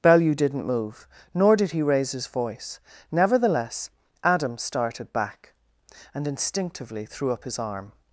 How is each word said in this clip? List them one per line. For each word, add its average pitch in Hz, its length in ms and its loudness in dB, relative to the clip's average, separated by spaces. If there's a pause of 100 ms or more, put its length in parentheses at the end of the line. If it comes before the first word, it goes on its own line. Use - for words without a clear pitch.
Bellew 165 320 6
didn't 139 320 0
move, 110 420 -4 (260)
nor 202 220 6
did 202 160 0
he 160 100 -2
raise 139 300 2
his 127 160 -8
voice, - 520 -6 (320)
nevertheless 185 800 0 (340)
Adam 147 340 0
started 117 560 -6
back, - 400 -6 (600)
and 147 140 -6
instinctively 135 800 -6
threw 131 260 -4
up 117 140 -6
his 123 160 -8
arm. 101 340 -8 (200)